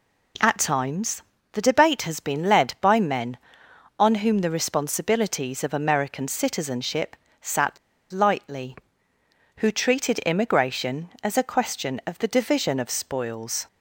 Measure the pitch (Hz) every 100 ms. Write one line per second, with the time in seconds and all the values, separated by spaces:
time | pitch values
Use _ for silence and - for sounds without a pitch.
0 | _ _ _ - 220 - - 135 131 165
1 | 226 - _ _ _ - 233 262 320 285
2 | - 156 - 143 180 202 127 - 190 226
3 | 170 131 117 127 _ - - - _ -
4 | 214 214 220 208 175 160 - 151 147 -
5 | 165 226 208 - 127 131 147 147 147 147
6 | 139 - 135 - 269 - 143 123 - 151
7 | 165 - _ _ - - 143 _ _ _
8 | _ 185 208 190 - 139 127 127 _ _
9 | _ _ _ _ _ - 220 208 - 262
10 | - 233 165 170 233 160 131 - 127 139
11 | 170 - 214 247 254 - 233 - 135 131
12 | - 175 220 214 208 294 - 135 120 -
13 | - 135 117 113 113 - - _